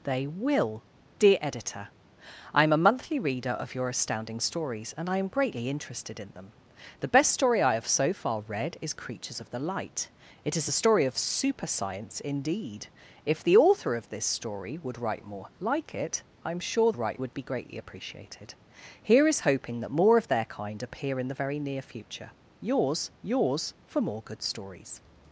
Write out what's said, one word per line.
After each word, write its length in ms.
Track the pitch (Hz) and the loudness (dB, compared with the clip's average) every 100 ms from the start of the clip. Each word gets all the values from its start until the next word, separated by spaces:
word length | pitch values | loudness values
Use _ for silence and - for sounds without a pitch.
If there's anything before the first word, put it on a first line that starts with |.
They 220 | - 131 | -2 -2
Will! 580 | 139 175 269 277 117 110 _ _ _ _ | -4 -4 0 2 0 -4 _ _ _ _
Dear 180 | 202 196 | 6 6
Editor: 480 | 143 123 - - 101 _ _ _ - - - | 0 -6 -10 -12 -14 _ _ _ -20 -20 0
I 80 | 147 | 2
am 100 | 156 | 6
a 40 | 151 | 6
monthly 420 | 185 254 - 294 | 6 4 -4 -2
reader 320 | 160 127 127 | -2 -2 -2
of 240 | 110 117 | -4 -4
your 120 | 127 127 | -4 -4
Astounding 520 | 127 - 113 113 113 | -2 -2 -4 -4 -4
Stories 560 | - 170 151 110 113 - | -4 -4 -4 -6 -8 -8
and 100 | 175 | -2
I 100 | 190 | -2
am 100 | 190 | -2
greatly 420 | 269 269 131 120 | -2 -2 -2 -4
interested 500 | 147 - 123 - 113 | -4 -6 -12 -10 -12
in 120 | 101 | -12
them. 220 | 90 95 _ _ - - - | -14 -18 _ _ -20 -20 -10
The 60 | 139 | 4
best 240 | 254 294 | 4 4
story 300 | - 254 226 | 2 2 4
I 140 | 135 | 4
have 120 | 113 - | 2 0
so 240 | 135 139 | 0 0
far 300 | 202 135 110 | 0 -4 -4
read 380 | 107 104 139 - | -4 -4 -4 -6
is 120 | 151 | -10
"Creatures 460 | - - 110 - 113 | -10 -10 -10 -10 -12
of 120 | 120 | -8
the 80 | 123 | -6
Light." 500 | 151 190 101 - - _ - - | -4 -6 -6 -8 -10 _ -20 -8
It 140 | - 156 | -4 -2
is 100 | - | -2
a 60 | |
story 320 | - 226 214 | 2 4 6
of 140 | 131 - | 4 2
Super 500 | - - 269 - - | 0 2 0 -2 -4
science 540 | - 98 95 214 - | -4 -4 -6 -8 -8
indeed. 680 | 143 143 139 202 151 104 - - - - - | -4 -2 -2 -4 -4 -10 -14 -20 -20 -8 -2
If 180 | 156 | 0
the 140 | 175 196 | 8 8
author 360 | 330 403 147 | 10 6 2
of 140 | 117 - | -2 -4
this 160 | 104 | -6
story 540 | - - 117 101 95 160 | -2 -2 -4 -6 -6 -6
would 200 | 127 120 | -8 -4
write 280 | 117 101 101 | -4 -4 -8
more 220 | 101 90 _ | -12 -12 _
like 340 | 202 302 - | -2 -2 -4
it, 300 | 101 156 - - _ 165 | -6 -4 -6 -10 _ -8
I 60 | |
am 80 | 175 | -6
sure 340 | - 226 226 | -2 4 4
write 280 | 175 110 - | 4 -2 -2
would 180 | 127 | -6
be 100 | 139 | -6
greatly 340 | 123 127 - 110 | -6 -6 -6 -12
appreciated. 800 | - 98 - 98 101 - 107 - - - - - | -12 -12 -12 -14 -16 -16 -18 -20 -20 -20 -20 -14
Here 240 | - 240 311 | 6 6 6
is 140 | 294 | 4
hoping 380 | - 139 - 120 | 2 2 0 -6
that 100 | 101 | -2
more 260 | 143 202 233 | 4 6 6
of 80 | - | 4
their 200 | 120 - | 0 0
kind 360 | - 104 107 | -6 -8 -6
appear 380 | 120 - 139 131 | -10 -6 -4 -2
in 80 | 127 | -4
the 120 | 131 | -2
very 200 | 139 147 | -4 -2
near 240 | 143 135 | -4 -6
future. 480 | - 113 - - 113 - _ _ | -8 -14 -14 -14 -16 -18 _ _
Yours 520 | 180 269 135 165 - _ | -2 2 2 0 -6 _
yours 540 | 175 262 151 147 - - | -2 0 2 0 -4 -12
for 160 | _ 302 | _ -2
more 220 | 185 107 | -2 -4
good 180 | - - | -8 -8
stories. 640 | - - 98 87 - - - _ - | -6 -6 -10 -12 -14 -16 -18 _ -20